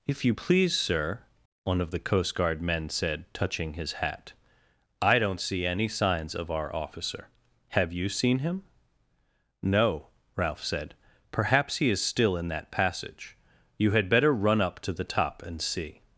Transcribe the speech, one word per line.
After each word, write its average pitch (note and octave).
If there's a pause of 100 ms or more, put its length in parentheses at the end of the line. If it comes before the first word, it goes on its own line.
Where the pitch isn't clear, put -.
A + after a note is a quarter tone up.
"If -
you A#2+
please, F3+
sir," D#2+ (400)
one F2+
of E2
the F2
coast -
guard E2
men E2
said, D#2+ (100)
touching D#2+
his D#2
hat, - (680)
"I A2
don't G2
see F2+
any G2
signs E2+
of E2
our D#2
officer. - (440)
Have F2+
you F2+
seen B2+
him?" E3+ (960)
"No," G2 (300)
Ralph D#2+
said. D2+ (380)
"Perhaps B2+
he C#3
is G2+
still G2+
in E2+
that D#2
passage. - (400)
You G#2+
had G2+
better C3
run G#2+
up F2+
to F#2+
the F2+
top -
and E2
see." - (140)